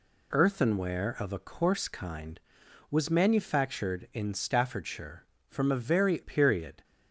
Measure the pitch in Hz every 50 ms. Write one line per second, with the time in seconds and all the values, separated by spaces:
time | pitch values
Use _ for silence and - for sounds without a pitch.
0 | _ _ _ _ _ _ - 139 170 196 - - 147 117 107 95 92 90 90 90
1 | 95 117 120 - 104 92 98 95 _ - - - 165 180 196 - - - - -
2 | - 90 82 78 78 80 80 - _ _ _ _ - - - - - _ 143 156
3 | 147 - 165 170 185 214 226 220 - - - 143 135 131 - - 107 95 92 87
4 | - - - 113 104 104 98 - - - - 120 127 123 - 101 82 - - -
5 | 82 78 80 85 _ _ _ _ _ _ - - 135 139 139 123 113 123 165 185
6 | 202 196 175 - - - - 151 143 135 110 87 80 71 - - _ _ _ _
7 | _ _